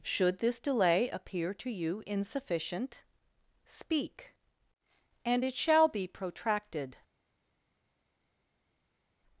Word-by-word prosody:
Should 185 -1 +2
this 235 +1 +1
delay 235 -5 +3
appear 180 -1 -4
to 250 +5 -7
you 180 -2 -3
insufficient, 200 - -3 0.6
speak! 325 - -4 0.9
and 245 +1 +2
it 260 0 -1
shall 315 +3 +7
be 205 -9 -4
protracted. 185 - -4
210 Hz, 85 wpm, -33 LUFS, 180-250 Hz, 0.9 s, shall